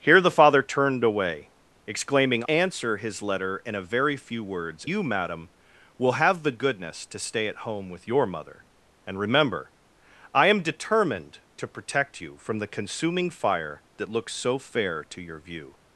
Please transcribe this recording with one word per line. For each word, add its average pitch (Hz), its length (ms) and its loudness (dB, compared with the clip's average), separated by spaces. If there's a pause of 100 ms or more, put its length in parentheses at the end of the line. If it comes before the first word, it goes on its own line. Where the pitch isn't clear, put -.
Here 165 180 8
the 175 120 6
father 143 320 8
turned 135 400 0
away, 92 480 0 (340)
exclaiming: 127 600 0
"answer 156 520 -2
his 104 240 -8
letter 95 420 -4
in 110 100 -8
a 101 60 -4
very 127 340 0
few 113 300 -8
words, 85 400 -8
you, 190 200 -4
madam, 85 460 -4 (460)
will 127 220 2
have 170 240 4
the 147 80 2
goodness 110 560 -4
to - 140 -12
stay 110 260 -4
at - 160 -8
home 101 260 -8
with 87 200 -14
your 127 180 2
mother; 76 380 -10 (420)
and 95 140 -6
remember, 107 500 2 (640)
I 151 140 6
am 208 160 2
determined 151 760 -2 (200)
to - 100 -8
protect - 520 -4
you 73 180 -14
from 110 200 -4
the 104 80 -2
consuming 165 640 -4
fire 82 540 -2 (140)
that 101 120 -6
looks 113 240 -4
so 127 240 -2
fair 90 460 -4
to - 160 -16
your 82 180 -12
view." 80 380 -14 (180)